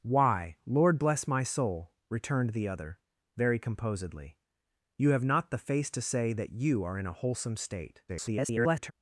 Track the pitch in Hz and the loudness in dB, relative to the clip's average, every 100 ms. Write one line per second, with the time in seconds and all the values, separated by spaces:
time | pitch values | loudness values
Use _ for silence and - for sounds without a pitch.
0 | 117 135 135 98 85 - - 131 175 151 | 2 4 4 4 -4 -10 -2 4 4 4
1 | 151 147 - 131 127 - 120 85 85 _ | 2 0 0 -2 0 0 0 -2 -8 _
2 | _ 113 - 135 120 113 104 95 78 92 | _ -6 -2 0 0 0 -4 -4 -8 -12
3 | _ _ _ - 120 117 - 107 113 101 | _ _ _ 0 2 2 -2 -4 -2 -4
4 | 90 78 71 - _ _ _ _ _ - | -6 -10 -16 -18 _ _ _ _ _ 2
5 | 143 135 131 151 - 127 - 143 143 - | 4 4 2 0 0 -6 -2 -2 0 -4
6 | - 127 113 110 - 104 147 120 87 95 | -2 0 0 -2 -4 -2 2 2 0 -2
7 | 95 85 127 120 120 110 - 98 76 - | -4 -2 -4 -2 -4 -6 -6 -8 -8 -14
8 | - 90 - 107 - 113 120 165 - - | -10 -6 -2 -2 0 2 2 2 -4 -14